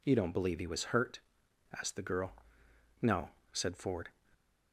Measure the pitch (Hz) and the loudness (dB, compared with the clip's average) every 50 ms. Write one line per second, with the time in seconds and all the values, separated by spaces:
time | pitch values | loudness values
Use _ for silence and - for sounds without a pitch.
0 | _ 143 135 113 95 82 87 107 90 92 85 80 90 - 82 - - - - 120 | _ 6 4 4 4 2 0 0 0 0 0 0 -4 -4 -4 -6 -4 2 2 2
1 | 123 - - - _ _ _ _ _ _ _ _ _ _ - - - - - - | 2 2 -6 -18 _ _ _ _ _ _ _ _ _ _ -12 -8 -8 -6 -8 -8
2 | 95 - 92 90 95 95 - - - - - - - - - _ _ _ _ _ | -4 -2 -2 -2 -2 -4 -8 -16 -20 -20 -20 -20 -20 -20 -20 _ _ _ _ _
3 | - 117 101 85 71 - - _ _ _ - - - 92 87 - - 98 90 85 | 2 4 4 4 0 -6 -14 _ _ _ -6 -2 -2 -2 -4 -4 -6 -4 -4 -4
4 | 85 - _ _ _ _ _ _ _ _ _ _ _ _ | -8 -12 _ _ _ _ _ _ _ _ _ _ _ _